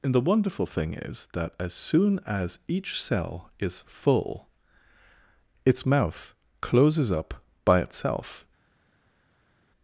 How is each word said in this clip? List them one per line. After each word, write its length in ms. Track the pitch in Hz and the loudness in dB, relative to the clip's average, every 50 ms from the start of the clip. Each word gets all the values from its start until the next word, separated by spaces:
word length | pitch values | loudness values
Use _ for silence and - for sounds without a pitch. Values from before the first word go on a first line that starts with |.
| - | 0
And 120 | 139 127 | 2 2
the 60 | 123 | 2
wonderful 440 | 123 160 208 226 196 202 - - 92 | 4 4 2 2 2 0 -2 -2 -4
thing 300 | - - - 78 80 85 | -2 -2 -4 -2 -2 -4
is 320 | - - - - - - - - | -8 -8 -8 -10 -10 -12 -8 -6
that 200 | 87 82 82 _ - | -6 -6 -6 _ -8
as 160 | 90 87 - | -8 -6 -6
soon 440 | - - - - 165 202 208 196 185 - | -6 -2 2 2 4 4 4 2 -2 -2
as 340 | - 104 98 92 87 - - _ | -4 -2 -2 -2 -4 -6 -10 _
each 320 | - 170 190 190 - - - | -4 -4 -4 -4 -4 -6 -4
cell 520 | - - 123 98 82 85 82 80 - - _ - | -2 -2 -2 -2 -2 -4 -8 -12 -14 -18 _ -6
is 220 | 98 90 - - | -6 -6 -6 -8
full, 680 | - - - - - 143 135 107 - - - - - _ _ _ _ _ _ _ _ _ _ _ _ _ _ _ _ _ _ _ _ _ _ _ _ | -14 -16 -20 -2 2 2 2 2 0 -4 -10 -10 -12 _ _ _ _ _ _ _ _ _ _ _ _ _ _ _ _ _ _ _ _ _ _ _ _
its 200 | 131 127 - - | 2 2 2 2
mouth 480 | 131 139 143 110 78 - - - - _ _ _ _ _ _ | 2 2 2 2 -2 -4 -10 -16 -16 _ _ _ _ _ _
closes 500 | - - - 120 143 156 151 165 135 107 | -6 2 4 6 6 6 4 2 0 0
up 320 | 90 78 80 _ - - _ _ _ _ _ | 0 -2 -4 _ -14 -18 _ _ _ _ _
by 160 | - 90 90 | 4 4 4
itself! 640 | 71 - - - - - - - - - - - - _ _ _ _ _ _ _ _ _ _ _ _ _ _ _ _ _ _ _ _ _ _ _ _ _ _ _ | 4 0 -6 -4 -2 -2 -4 -4 -6 -10 -16 -18 -20 _ _ _ _ _ _ _ _ _ _ _ _ _ _ _ _ _ _ _ _ _ _ _ _ _ _ _